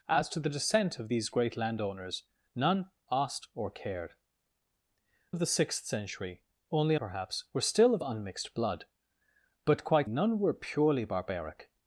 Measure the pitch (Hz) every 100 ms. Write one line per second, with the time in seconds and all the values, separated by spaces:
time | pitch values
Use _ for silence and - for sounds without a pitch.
0 | - 151 170 165 147 143 - 220 185 -
1 | 113 120 107 123 120 117 113 113 104 95
2 | 92 - _ _ _ 123 147 190 185 _
3 | _ 131 139 - - - 101 - 107 90
4 | 85 _ _ _ _ _ _ _ _ _
5 | _ _ _ 170 175 - 156 - - 113
6 | 101 - 92 87 _ _ _ 156 156 156
7 | 113 95 92 - - 135 - - 240 208
8 | 147 110 98 - - - 113 87 - _
9 | _ _ _ _ _ _ - 147 - 156
10 | 139 123 214 220 196 135 - - 151 139
11 | 107 92 90 90 80 - - _